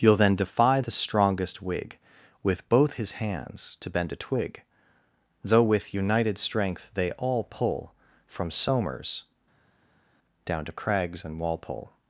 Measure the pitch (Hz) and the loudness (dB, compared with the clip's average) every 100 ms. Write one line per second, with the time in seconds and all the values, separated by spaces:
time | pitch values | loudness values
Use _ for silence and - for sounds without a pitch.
0 | 113 107 101 98 92 - 120 135 120 - | 8 8 6 4 0 2 4 4 0 -4
1 | - 107 98 92 90 - 90 87 - - | -2 2 2 2 -4 -6 -4 -4 -6 -16
2 | _ - _ _ 98 90 _ 123 147 - | _ -20 _ _ -2 -2 _ 4 4 0
3 | 107 - 110 85 - 92 - - - 90 | -8 -6 -6 -6 -8 -12 -14 -10 -6 -4
4 | 87 - - 127 85 - _ _ _ _ | -4 -6 -4 -4 -4 -10 _ _ _ _
5 | _ _ _ _ 98 113 113 107 - 98 | _ _ _ _ 2 4 6 2 0 -4
6 | 98 110 110 98 - 113 95 90 - - | 0 2 0 -2 -2 0 -2 -4 -8 -4
7 | 90 - 127 123 104 - 117 71 - _ | -2 -2 -4 -4 -6 -2 -2 -2 -8 _
8 | _ _ _ - 87 - - 131 87 60 | _ _ _ -6 -4 -2 0 0 0 -4
9 | - - - _ _ _ _ _ _ _ | -8 -8 -12 _ _ _ _ _ _ _
10 | _ _ _ _ - 80 76 - - 101 | _ _ _ _ -6 -4 -6 -6 -2 0
11 | 87 85 82 80 82 82 - 57 98 _ | -2 -6 -10 -6 -4 -4 -6 -10 -12 _